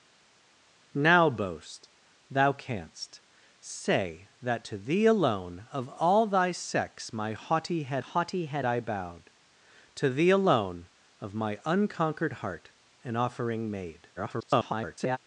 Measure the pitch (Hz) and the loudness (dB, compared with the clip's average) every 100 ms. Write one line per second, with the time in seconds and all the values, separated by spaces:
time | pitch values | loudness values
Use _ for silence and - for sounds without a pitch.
0 | _ _ _ _ _ _ _ _ _ 143 | _ _ _ _ _ _ _ _ _ 2
1 | 151 175 160 110 98 78 - - - _ | 6 8 8 4 -2 -4 -12 -20 -20 _
2 | _ _ _ 135 139 131 - 107 80 - | _ _ _ 2 2 2 -6 -8 -8 -16
3 | - - _ _ _ _ - - - 143 | -18 -18 _ _ _ _ -18 -8 0 0
4 | 92 82 98 _ 123 117 - 104 104 185 | 0 -8 -18 _ -4 -4 -4 -10 -2 2
5 | 220 220 147 101 90 87 117 139 127 - | 4 4 2 0 -6 -12 -8 -8 -8 0
6 | 165 202 220 190 180 175 - 143 90 - | 4 4 4 2 0 -2 -4 -2 -2 -8
7 | - 110 107 107 - 160 - 170 131 139 | -10 -6 -6 -6 -2 -2 0 -6 -2 -4
8 | - 175 170 185 160 143 123 120 117 104 | -2 -4 -2 -4 -4 -2 0 0 -2 -6
9 | 90 85 - _ _ _ _ - - - | -6 -12 -20 _ _ _ _ -20 -20 -2
10 | 139 131 175 196 190 127 98 87 87 _ | 0 4 4 6 6 4 2 -6 -14 _
11 | _ _ 107 107 110 104 - 185 208 - | _ _ -8 -4 -4 -4 0 0 0 0
12 | 160 151 156 120 104 85 - _ _ _ | -2 0 -4 -4 -8 -8 -14 _ _ _
13 | 127 117 120 - 120 113 113 101 87 76 | -6 -2 -2 -2 -4 -4 -4 -6 -8 -12
14 | - - 110 117 - 127 - 110 107 - | -18 -10 -6 -8 0 0 2 -4 -6 -6
15 | 170 - | -4 -4